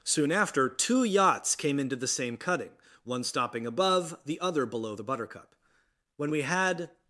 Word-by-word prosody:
Soon 150 -1 +2
after, 165 -8 +3
two 250 - +2
yachts 200 -4 +4
came 145 -2 -1
into 135 -1 -2
the 130 0 -6
same 120 -1 0
cutting, 180 - -3 0.3
one 125 +1 -5
stopping 120 -1 -2
above, 180 +5 +1
the 155 +3 -5
other 170 -6 0
below 115 -2 -7
the - - -10
Buttercup. 135 -3 -8 0.6
When 145 +1 -3
we 150 -1 0
had 180 +2 0
150 Hz, 170 wpm, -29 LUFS, 125-180 Hz, 0.6 s, yachts